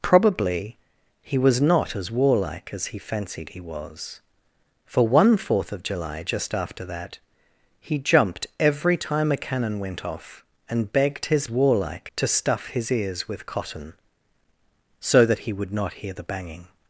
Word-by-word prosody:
Probably 110 - +3 0.4
he 135 - -3
was 130 -1 +4
not 160 -1 +3
as 100 +1 -5
warlike 115 - +1
as - - -3
he - - -8
fancied 100 -7 -7
he 90 - -13
was, 80 -3 -10 0.6
for 120 -2 +3
one 165 - +7
Fourth 100 - -1
of 100 -4 -8
July 80 -5 -5
just - - -3
after - - -4
that, - - -9 0.6
he 150 - -3
jumped 135 - +3
every 150 +3 +3
time 155 -1 0
a 140 - +2
cannon 120 -7 -3
went 95 -3 -7
off - - -10 0.3
and 115 -3 -2
begged 140 +2 +1
his 150 -5 +1
warlike 115 - +1
to - - 0
stuff - - +1
his 120 -2 -4
ears 95 -7 -2
with - - -8
cotton, 80 +1 -8 1.1
so 120 -2 +7
that 115 -2 +1
he 110 - -5
would 100 0 -6
not 100 -3 -2
hear 100 -2 -9
the 100 - -11
banging. 90 -2 -9
110 Hz, 160 wpm, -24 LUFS, 95-140 Hz, 1.1 s, one